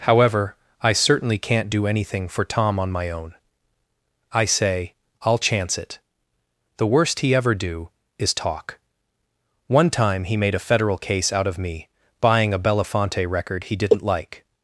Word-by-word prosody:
However, 115 -4 +4 0.3
I - - +4
certainly 125 -7 +3
can't 110 +1 -1
do 105 -1 0
anything 105 -3 -3
for 85 +4 -3
Tom 105 -1 0
on 95 0 -3
my 90 -1 -4
own. 80 0 -11 1.0
I 115 -1 +2
say, 90 -3 +1 0.3
"I'll 115 +1 +2
chance 105 -6 0
it. - - -11 0.8
The 110 - +1
worst 150 +9 +3
he 130 -2 +3
ever 125 -2 +3
do 85 -4 -7 0.3
is - - +1
talk. - - -6 0.9
One 145 +7 +5
time 105 - 0
he 110 +4 -3
made 100 -2 +1
a - - -2
federal 110 -1 +1
case 95 +2 -1
out 100 0 0
of 95 -3 -4
me 80 -4 -8 0.3
buying 115 -3 +4
a 95 - -1
Belafonte 100 -2 -1
record 90 +1 -4
he 110 - -4
didn't 105 0 +2
like. - - -4
100 Hz, 165 wpm, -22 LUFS, 95-115 Hz, 1.0 s, One